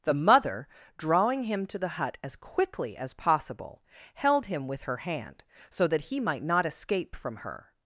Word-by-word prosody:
The 150 - +3
mother, 160 - +5 0.3
drawing 190 +12 +3
him 205 -4 -2
to 205 - -3
the 185 -2 -3
hut - - -4
as - - -4
quickly 380 +1 -3
as - - -6
possible, - - -1 0.3
held 285 -1 +3
him 145 -9 -5
with 135 0 -7
her 125 -1 -4
hand 160 +3 -7 0.3
so 180 - +2
that 160 -2 +1
he 270 - -5
might 235 - -2
not 170 +3 +3
escape 175 +4 -2
from 115 - -8
her. - - -12
180 Hz, 185 wpm, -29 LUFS, 155-235 Hz, 0.3 s, mother